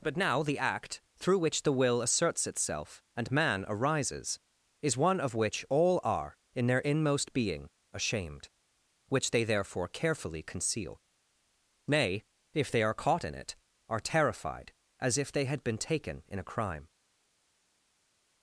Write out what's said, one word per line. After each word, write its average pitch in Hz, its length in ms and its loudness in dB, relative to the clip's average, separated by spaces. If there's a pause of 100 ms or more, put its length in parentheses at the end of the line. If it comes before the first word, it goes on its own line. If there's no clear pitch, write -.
But 147 160 -4
now 160 260 2
the 147 160 0
act 107 420 -2 (160)
through 190 220 4
which 160 240 2
the 156 80 4
will 123 300 4
asserts - 460 2
itself - 560 -4 (120)
and 113 160 -2
man 127 360 2
arises 110 720 -2 (420)
is 123 160 0
one 180 220 2
of 127 160 -2
which 110 340 0
all 170 340 4
are, 82 340 -2 (180)
in 123 120 0
their 127 120 4
inmost 143 540 0
being, 80 360 -2 (240)
ashamed, 85 560 -6 (600)
which 131 200 0
they 117 140 2
therefore 101 440 -2
carefully 90 540 -4
conceal; 80 580 -4 (880)
nay, 117 360 2 (320)
if 143 160 0
they 117 100 2
are 110 140 2
caught 160 280 0
in 76 120 -6
it, 67 200 -12 (320)
are 113 120 -2
terrified 107 760 0 (260)
as 127 200 0
if 139 120 -4
they 143 140 0
had 131 180 -4
been 113 140 0
taken 90 500 -4
in 98 120 -6
a 90 100 -10
crime. 82 400 -4 (1500)